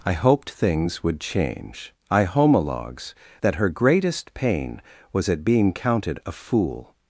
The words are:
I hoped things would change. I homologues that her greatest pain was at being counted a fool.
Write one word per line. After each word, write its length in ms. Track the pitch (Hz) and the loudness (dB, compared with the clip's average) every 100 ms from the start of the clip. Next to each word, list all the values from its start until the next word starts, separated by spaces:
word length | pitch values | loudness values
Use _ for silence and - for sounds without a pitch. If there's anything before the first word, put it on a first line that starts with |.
I 100 | - | -2
hoped 360 | 87 127 139 - | 2 2 2 -2
things 540 | - 101 78 85 - | -2 0 0 -2 -2
would 160 | 85 78 | -4 -4
change. 720 | - 98 71 50 52 - - _ _ | -4 -2 -2 -4 -14 -16 -20 _ _
I 160 | 101 | 0
homologues 880 | 92 139 147 120 73 62 58 64 - - - - | 2 4 4 4 2 -6 -8 -14 -18 -20 -20 -2
that 160 | 107 85 | -2 0
her 120 | 101 | -2
greatest 680 | 80 123 180 190 165 - | 2 2 4 0 -6 -12
pain 480 | - 127 85 64 58 - - _ | -6 -2 -2 -4 -10 -16 -20 _
was 160 | 98 92 | -2 0
at 160 | 82 | 0
being 280 | 80 117 101 | 2 4 2
counted 480 | - 123 117 87 76 - | 0 -2 -2 -2 -8 -10
a 60 | |
fool. 640 | - - 120 82 60 64 _ | -14 -2 0 0 -4 -14 _